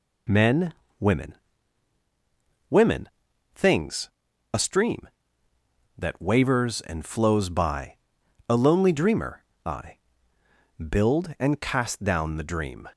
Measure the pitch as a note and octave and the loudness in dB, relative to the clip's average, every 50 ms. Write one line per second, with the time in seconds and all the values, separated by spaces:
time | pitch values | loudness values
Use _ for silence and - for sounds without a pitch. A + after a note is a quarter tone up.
0 | _ _ _ _ _ - G2 G#2+ A2 A#2 B2+ D#3+ F#3 E3 - _ _ _ _ _ | _ _ _ _ _ 2 4 4 6 4 4 2 0 -2 -6 _ _ _ _ _
1 | G2 G#2 F#2 C2+ - - - _ _ _ _ _ _ _ _ _ _ _ _ _ | 2 2 2 2 -2 -10 -16 _ _ _ _ _ _ _ _ _ _ _ _ _
2 | _ _ _ _ _ _ _ _ _ _ _ _ _ _ C3+ G3 A3+ G#3+ D#2+ - | _ _ _ _ _ _ _ _ _ _ _ _ _ _ 4 4 4 4 2 -2
3 | - - _ _ _ _ _ _ _ _ _ - - G3 D#3+ F#2 D2+ - - - | -6 -14 _ _ _ _ _ _ _ _ _ 2 2 4 4 2 0 -4 -8 -10
4 | - _ _ _ _ _ _ _ _ _ - G#2+ - - - F3+ A3 A#3 - - | -12 _ _ _ _ _ _ _ _ _ -4 -4 -4 -2 0 -2 0 0 -4 -8
5 | - - _ _ _ _ _ _ _ _ _ _ _ _ _ _ _ _ _ - | -12 -20 _ _ _ _ _ _ _ _ _ _ _ _ _ _ _ _ _ -8
6 | - D#2+ - - E2 F2 A2 B2+ C3 C3 C3 B2 B2 A#2+ G#2+ - - - E2 D#2+ | -8 -8 -6 -6 -2 0 2 2 4 2 2 0 0 -2 -6 -8 -10 -8 -10 -10
7 | D#2 - - A2+ A2 G#2+ G#2+ G#2+ G2 F2+ E2+ F#2 E2+ D#2 D2 C#2 C2+ - - _ | -10 -8 -2 0 2 2 2 2 0 -2 -2 -2 -2 0 -2 -6 -10 -12 -18 _
8 | _ _ _ _ _ _ _ _ _ - - A#2+ B2 C#3+ E3+ F#3+ F#3+ F#3 E3 C#3 | _ _ _ _ _ _ _ _ _ -2 0 2 4 4 4 4 2 2 0 2
9 | D#3+ G#3+ A3+ A#2+ D2 - - - _ _ _ _ _ E2+ C#2+ - - - - _ | 0 0 0 0 -4 -8 -12 -16 _ _ _ _ _ -10 -10 -10 -12 -18 -20 _
10 | _ _ _ _ _ _ _ _ _ _ _ _ _ _ _ - E2 D2+ F#2 G2+ | _ _ _ _ _ _ _ _ _ _ _ _ _ _ _ -14 -8 -2 0 2
11 | G#2 A#2 C#3 E3 F#3 E3+ D3 _ B2 C#3 D3 - - - - C3 A#2 - - - | 2 2 2 0 -2 -6 -6 _ -2 -2 -2 -2 -4 -4 -4 -4 -4 -4 -8 -4
12 | G#2 G2+ F2+ E2 D#2 D#2+ D#2 D#2 D#2 D2+ F2 E2 D2+ C2+ A#1+ G#1+ A1 - _ | -2 -2 0 0 -2 -2 -4 -6 -6 -6 -6 -6 -6 -6 -10 -14 -18 -20 _